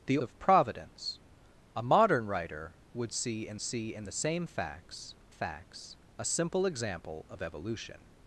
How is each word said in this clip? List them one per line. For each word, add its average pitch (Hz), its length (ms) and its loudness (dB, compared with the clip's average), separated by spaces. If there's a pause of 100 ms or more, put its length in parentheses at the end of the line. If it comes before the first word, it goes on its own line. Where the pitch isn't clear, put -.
The 135 140 4
of - 180 -8
providence; - 800 4 (560)
a 117 80 -2
modern 151 420 6
writer 82 520 -4 (140)
would 120 200 -4
see 110 340 -4
in 104 140 -10
see 110 340 -4
in 104 120 -8
the 101 60 -8
same 165 360 -2
facts - 680 -8 (160)
facts - 640 -10 (200)
a 107 80 -8
simple 170 400 0
example 98 640 -4
of 90 140 -8
evolution. 85 640 -6 (220)